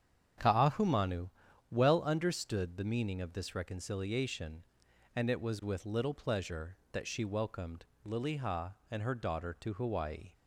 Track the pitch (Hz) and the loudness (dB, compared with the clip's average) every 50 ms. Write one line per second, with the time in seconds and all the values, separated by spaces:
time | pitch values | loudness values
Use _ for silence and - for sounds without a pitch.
0 | _ _ _ _ _ _ _ - - - 107 113 131 151 - - 214 190 139 107 | _ _ _ _ _ _ _ 2 4 6 8 8 6 6 6 4 4 4 6 4
1 | 98 92 90 87 87 92 _ _ - - - - _ _ 120 117 127 139 160 170 | 4 2 0 -2 -4 -6 _ _ -20 -20 -20 -20 _ _ 2 6 6 8 6 6
2 | - 151 156 160 165 180 160 - - - 113 101 92 87 87 95 98 104 113 120 | 4 2 0 2 2 0 -2 -2 -4 -2 0 0 0 -2 -4 -4 -2 -2 0 0
3 | 117 101 92 92 90 82 82 95 87 - - 95 87 - 95 90 - - 104 95 | 0 -2 -2 -4 -6 -6 -6 -6 -8 -4 -4 -6 -4 -4 -6 -8 -6 -4 -4 -4
4 | 95 98 110 127 135 120 - - 87 78 78 85 - _ _ _ _ _ _ _ | -2 -2 -2 -2 -2 -2 -4 -6 -6 -8 -8 -12 -16 _ _ _ _ _ _ _
5 | _ _ _ 123 120 117 123 87 113 117 110 101 101 104 98 90 - 107 107 113 | _ _ _ 0 2 2 0 0 0 -2 -2 -2 -2 -2 -2 -2 -2 -2 0 0
6 | 120 143 143 - - 135 113 98 92 - 87 80 78 87 92 _ _ _ - 98 | 0 0 -4 -2 -2 0 0 0 0 -2 -6 -6 -6 -8 -12 _ _ _ -6 -6
7 | - - - - 110 98 101 107 110 104 - - 90 82 85 85 - _ _ _ | -4 -4 -4 -2 -2 0 0 0 -2 -2 -4 -6 -6 -6 -8 -10 -14 _ _ _
8 | - 107 110 117 123 151 156 143 131 107 90 82 85 92 98 _ _ _ 117 110 | -8 -4 -4 -2 -2 -2 -2 -2 -2 -2 -2 -2 -2 -6 -10 _ _ _ -6 -2
9 | 107 123 131 117 104 95 82 82 85 87 85 - - 113 104 - 123 120 107 90 | -2 -2 -2 -2 0 -2 -2 0 -2 -4 -8 -6 -6 -6 -4 -2 -2 -2 0 0
10 | 78 76 78 82 85 92 - _ _ | -2 -2 -4 -8 -10 -16 -20 _ _